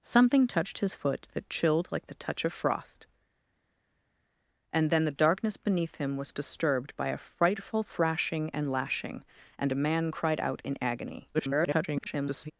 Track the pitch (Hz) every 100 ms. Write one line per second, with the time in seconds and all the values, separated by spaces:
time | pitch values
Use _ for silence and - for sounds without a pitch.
0 | - 240 247 277 254 - 190 - 190 -
1 | 139 135 - - - - 165 156 175 160
2 | - - - - 165 - 143 - - -
3 | - _ _ _ _ _ _ _ _ _
4 | _ _ _ _ _ _ _ 160 156 160
5 | 160 143 156 185 220 - - 180 165 -
6 | 139 139 139 - 135 - 156 131 131 -
7 | 135 139 - _ 175 208 - 220 220 -
8 | 165 160 - 160 156 156 143 131 135 -
9 | - - - - - - 139 135 147 165
10 | 165 - 160 156 135 135 - 139 123 120
11 | - - - 156 139 143 165 160 - 147
12 | - 147 143 143 151